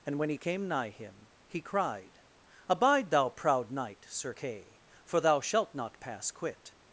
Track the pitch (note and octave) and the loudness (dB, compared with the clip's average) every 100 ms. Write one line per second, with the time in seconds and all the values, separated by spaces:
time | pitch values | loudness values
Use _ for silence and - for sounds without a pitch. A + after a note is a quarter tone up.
0 | - C#3+ D3+ C#3+ E3+ F#3 G3 D3 A2+ - | -6 -4 -2 -4 -4 -6 -4 -4 -4 -10
1 | G#2 G2 G#2 _ _ E3+ - G3+ E3+ G#2 | -18 -18 -20 _ _ -10 -4 -2 -2 -6
2 | - - _ _ _ - - F3 C4 C#4+ | -14 -20 _ _ _ -20 0 4 6 4
3 | G3 D3 B2+ - D#3+ C3+ A2 C#3 A#2 G2 | 4 2 2 2 2 2 0 -6 -6 -10
4 | - - C3+ A2+ C3+ G#2+ F2+ - _ - | -10 -8 -8 -6 -8 -8 -16 -20 _ -20
5 | - E3+ D#3+ D3 - G#3+ G3+ C#3 A2+ - | -2 2 4 4 2 0 0 -6 -8 -8
6 | B2+ G#2 - - D#3+ - - _ _ | -12 -8 -10 -6 -8 -8 -20 _ _